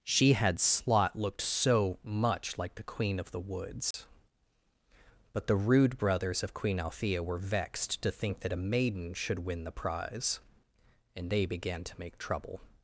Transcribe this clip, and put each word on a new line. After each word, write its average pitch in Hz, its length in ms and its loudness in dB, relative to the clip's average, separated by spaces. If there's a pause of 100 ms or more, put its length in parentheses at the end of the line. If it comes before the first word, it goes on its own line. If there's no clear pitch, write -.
She 135 300 6
had 95 260 2
slot - 560 4
looked 101 260 -4
so 104 600 2
much 107 540 -2
like 90 180 -6
the 101 80 -10
queen 98 360 -2
of 87 120 -8
the - 80 -6
woods. - 680 -6 (1300)
But - 140 -4
the 107 80 6
rude 117 420 4
brothers 92 460 0
of 101 100 -6
Queen 98 260 0
Althea 87 440 -2
were 87 140 -2
vexed 95 640 -4
to 101 100 2
think - 300 -4
that 92 120 -2
a 90 140 -2
maiden 104 460 0
should - 260 -2
win 85 240 -4
the 80 80 -6
prize, - 720 -4 (760)
and 90 140 -6
they 101 160 2
began 87 380 -4
to - 160 -12
make 85 180 -10
trouble. - 440 -6 (220)